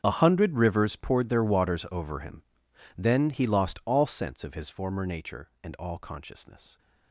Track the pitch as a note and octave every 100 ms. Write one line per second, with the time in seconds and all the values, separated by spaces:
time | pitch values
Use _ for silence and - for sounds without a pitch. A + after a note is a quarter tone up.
0 | G#2 - E3 F3+ G#3 C3+ A2+ G2+ G#2+ -
1 | - B2+ A#2 A#2+ A2 F#2+ F2+ F2 - F2+
2 | D2+ C#2+ D2 D2+ _ _ _ _ - -
3 | G#2 B2+ D3+ C3+ A#2+ G#2 F#2+ - - C3+
4 | D3+ - C#2+ B1+ D2 E2+ D2+ - F#2+ F#2+
5 | F#2+ E2 - B1+ - _ E2 D#2 F2 E2+
6 | - D2+ - - - - - - _ _
7 | _